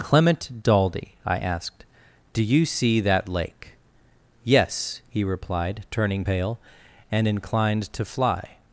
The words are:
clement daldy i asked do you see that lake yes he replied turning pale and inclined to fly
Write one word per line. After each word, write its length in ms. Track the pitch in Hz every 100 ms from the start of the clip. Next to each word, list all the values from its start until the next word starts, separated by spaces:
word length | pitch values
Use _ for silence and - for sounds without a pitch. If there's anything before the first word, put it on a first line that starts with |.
clement 600 | - 147 165 160 - 120
daldy 500 | 113 101 95 82 - _ -
i 100 | 92
asked 480 | 92 85 - _ - _ _ _ _
do 80 | -
you 240 | 107 143
see 360 | 165 - 120 113
that 280 | 101 95 90
lake 460 | 90 82 _ - - _ _ _ _ _ _
yes 560 | 113 131 90 - - - _
he 160 | 107
replied 600 | 98 92 - 90 87 104 -
turning 340 | - 104 98
pale 380 | 95 92 92 117 - - - - _
and 160 | 107 110
inclined 680 | 104 - 113 107 107 98
to 100 | -
fly 540 | 110 - 123 90 - - _